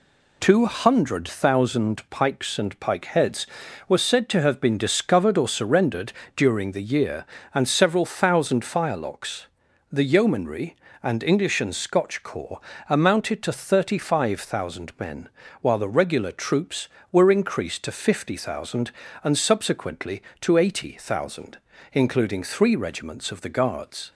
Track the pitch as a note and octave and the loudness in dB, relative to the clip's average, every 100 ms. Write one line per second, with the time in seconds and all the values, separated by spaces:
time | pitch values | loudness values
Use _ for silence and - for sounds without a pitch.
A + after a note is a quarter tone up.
0 | _ _ _ _ - G#3 A#3 - A3+ C4 | _ _ _ _ 4 6 4 2 4 4
1 | C#3+ F2+ E2+ - C#3+ C3 B2+ A#2+ G#2+ G#2 | 2 -2 -6 0 2 4 2 0 -2 -2
2 | - - C#3 - - - G#2 - - F#2 | -8 -2 -2 -2 -8 -6 -6 -6 -4 -4
3 | - F3 B2+ A#2 - - - - - F3+ | -2 0 0 -2 -12 -14 -18 -20 0 0
4 | - B3 A#3 G3 D3 C3 B2 G#2 G#2+ - | 2 0 2 2 2 2 0 0 0 -2
5 | - F3+ G#3 F#3 A#2 - G#2 E3 E3+ F2 | 2 4 4 2 0 -2 2 2 2 -2
6 | G#2+ - - - C3+ A2 G2 F#2+ G#2 C#3+ | -10 -14 -14 2 2 2 -2 -6 -2 0
7 | G#2+ D2+ - - - C#3+ B2 - F#3 F3+ | 0 -4 -12 -20 -4 0 0 4 4 2
8 | E3 - F#3 F3 C#3 B2 - E3+ D#3+ F#2 | -2 0 2 4 2 -2 0 -2 -2 -4
9 | D2 - - - - _ _ _ _ C#3 | -8 -10 -12 -12 -16 _ _ _ _ -2
10 | C#3 F3 A3+ A2+ D#2+ D#2 D#3 _ - - | 4 4 4 0 -2 -6 -8 _ -20 -8
11 | B2 A2+ D3+ G3+ F#3 - G#2+ - - F3 | -2 0 2 2 2 -2 -4 -6 0 -2
12 | - - - - - - - - - D3 | -2 -12 -10 -12 -12 -14 -14 -20 -2 2
13 | F3 G#3+ - G#3+ - - - F#3+ F3 G3+ | 4 4 0 -4 -4 -6 2 2 2 -4
14 | - D#3+ A#2+ F#2+ - A2 F2+ F2 E2 - | 0 0 2 -2 -4 -6 -4 -8 -14 -10
15 | F2+ C#2+ - _ - - B2+ A2 G2+ B2+ | -10 -10 -14 _ -20 -2 0 0 2 0
16 | F#3 C#3 F#2+ - - C#3 - - - - | 2 0 -2 -8 -2 -2 -2 -12 -12 -20
17 | _ F3 F#3 G3 F#3+ - F2 - - - | _ 6 6 6 0 -4 -6 -6 -10 -2
18 | - - - F#2 - D2 E2 A#2+ A#2+ - | 0 0 -4 -10 -8 -8 -4 -4 -4 -8
19 | - - D3+ D3 - G#3+ - D#3+ - D#2 | -20 -6 0 0 2 0 0 -4 -6 -10
20 | E2+ G2+ - _ - E3+ F#3+ - - - | -10 -10 -12 _ 2 4 2 -2 -10 -16
21 | - F#2 D2 - - - _ - - C#3 | -6 -4 -4 -12 -16 -20 _ -20 -4 0
22 | B2+ B2+ A2 G2 F2+ - A#3 F#3+ F2 - | 2 2 0 -2 -6 2 2 2 -2 -8
23 | D#2+ - - - - - B2+ D2+ C#2+ - | -12 -10 -10 -10 -6 0 0 -2 -12 -14
24 | - | -16